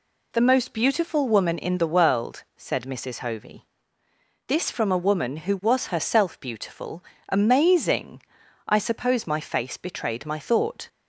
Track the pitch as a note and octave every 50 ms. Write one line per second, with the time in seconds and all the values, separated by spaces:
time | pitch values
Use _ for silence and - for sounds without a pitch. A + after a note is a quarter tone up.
0 | _ _ _ _ _ _ - A#3 A#3+ B3 C4 C4 - - _ A3 A#3 C4+ C4 -
1 | E4 - - D4+ C#4 A#3+ A3 G3+ F#3 F3 E3 - - E3+ F3+ F3 E3+ D#3 D#3+ F3+
2 | E3+ D3+ C3 A#2 A#2 A#2+ - - - _ _ _ - - D3+ C3 A#2+ C3 C3+ B2
3 | - C3 A#2+ - B2+ A#2+ A2+ G#2+ G2+ - - - _ _ _ _ _ _ _ _
4 | _ _ _ _ _ _ _ _ _ - C4 E4 - - - - A3 G3 F#3 F3+
5 | E3+ G3 G3+ F#3 C3+ A#2+ C#3 D#3 D#3 F#3 G3+ F#3 - A3 B3+ B3+ - - F3+ D#3+
6 | - - - A3+ G3+ F3 - _ - B2+ A2+ G#2+ - - - - G#2 - - F3+
7 | _ - _ _ _ - - G3+ G#3 A3 B3 C4+ D#4 F4+ F#4 E4 G#3 F3+ C3 -
8 | - - - - _ _ _ _ _ _ _ _ _ - - G#3+ - - A3+ -
9 | - B3 B3+ A#3 - - D3+ D#3 - - - C3+ A#2+ C3 - - - F3+ - -
10 | - B2+ A2+ A#2 - D3+ D3+ D3+ - - A#3 G#3+ C#3 A2 - - - - _ _
11 | _